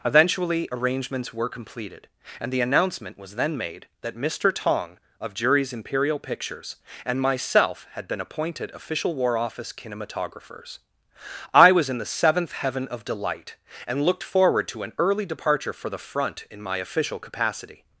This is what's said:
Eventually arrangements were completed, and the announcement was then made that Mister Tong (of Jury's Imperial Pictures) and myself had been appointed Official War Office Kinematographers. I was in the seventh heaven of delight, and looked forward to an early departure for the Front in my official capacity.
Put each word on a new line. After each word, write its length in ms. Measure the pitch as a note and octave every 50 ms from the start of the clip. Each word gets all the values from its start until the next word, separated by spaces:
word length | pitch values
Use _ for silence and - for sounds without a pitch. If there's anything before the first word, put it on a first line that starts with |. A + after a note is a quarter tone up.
| -
Eventually 640 | A#2+ B2 D#3 D#3+ F3+ - - F3+ E3 E3+ E3 E3 -
arrangements 640 | B2+ A#2+ B2 B2+ C3 C3+ C3 - C3+ B2+ B2 - -
were 160 | A2+ A#2 A#2+
completed, 580 | - A#2+ A2+ - - B2 A2 F#2 F2 E2+ - _ _ _ _ - - -
and 120 | - B2
the 100 | B2+ B2+
announcement 560 | B2 B2 C3+ D#3 F#3 F#3+ F3+ - G#2 F#2+ -
was 180 | - G2 F#2 G2
then 220 | A2 C3+ D#3+ D#3+
made 300 | B2 F#2 E2+ E2 F2+ - _ _ _
that 140 | - A#2 -
Mister 360 | A2+ B2+ D#3 - - - G3
Tong 460 | F#3 - - E3+ D3 A2 F2 E2+ F2+ _ _ _ _ _
(of 160 | G#2+ A2 G2+
Jury's 380 | - A#2 B2 C#3+ C#3+ C3+ B2 B2
Imperial 440 | A2+ G#2 - C#3 C3+ C#3 D3 D3+
Pictures) 600 | C#3+ - - A#2+ - - - - D#2 - - - _ _ - - - -
and 160 | A#2+ B2 C3
myself 640 | C3 C3+ C3+ B2+ - - - G#3+ D#3 F2+ F2+ - - -
had 160 | - A2 G2
been 120 | - A2+ G2
appointed 520 | F#2+ - - - D#3 E3+ E3 - A2+ G2
Official 420 | - - - - D#3+ D#3 - F#3 D#3+
War 240 | C3+ B2+ B2 A#2+
Office 340 | A2+ A#2 B2 - - A#2 -
Kinematographers. 1080 | - - - A2+ G#2+ G#2+ G#2+ - - G2 F#2 E2+ - - - - E2+ E2+ - - - - _ _ _ _ _ _ _ - - - - - - - -
I 180 | C#3 E3 F3+
was 160 | F#3 F3+ D3
in 120 | B2 B2+ A#2+
the 60 | G#2+
seventh 480 | - - - - D#3+ D#3 F3 F3 - -
heaven 340 | - - C3+ B2+ C3 C3
of 180 | - B2 A#2 -
delight, 520 | - A2+ G2+ G2+ F2+ E2 E2+ - - - _ _ _ - - -
and 180 | - B2+ C#3+ C#3+
looked 200 | E3 F#3 - -
forward 440 | - - F#3+ F#3+ F3+ C3 G#2+ G2+ -
to 120 | - A2+
an 120 | G2+ G#2+ -
early 300 | - E3+ F#3+ G3+ G#3 G3+
departure 460 | D#3 D#3+ - - D#3 D3 C#3 - A2+ G2
for 180 | - - G#2+
the 80 | F#2+ F#2
Front 460 | - - - C#3 C#3 A2 E2 - - -
in 140 | A2 G#2 G#2
my 140 | G2 F#2+
official 420 | F#2 F#2 - - E3 C#3+ - G#2+ F#2
capacity. 680 | - - - A2+ A#2 A2 G#2 - - E2+ D#2+ - _ _ _ _